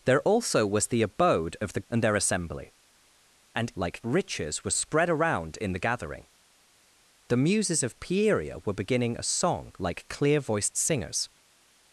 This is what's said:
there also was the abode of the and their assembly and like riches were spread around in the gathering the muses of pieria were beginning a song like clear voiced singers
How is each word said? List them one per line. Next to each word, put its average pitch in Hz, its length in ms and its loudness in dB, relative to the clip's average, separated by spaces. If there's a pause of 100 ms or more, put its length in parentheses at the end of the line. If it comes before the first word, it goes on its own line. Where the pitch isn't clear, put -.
there 160 160 4
also 190 440 2
was 104 220 2
the 117 160 2
abode 104 580 2
of 104 120 -4
the 98 160 -4
and 117 140 0
their 107 120 4
assembly 85 580 -2 (840)
and 113 220 -2
like 90 280 -4
riches 113 600 -4
were 95 80 -2
spread 165 360 0
around 143 500 0
in 98 140 -2
the 90 120 -4
gathering 90 420 -4 (1000)
the 120 80 2
muses 175 460 2
of 117 160 -4
pieria 165 640 0
were 104 100 -2
beginning 120 420 0
a - 80 -8
song 127 560 -2
like 87 280 -4
clear 147 300 2
voiced 107 380 -2
singers 104 520 -2 (640)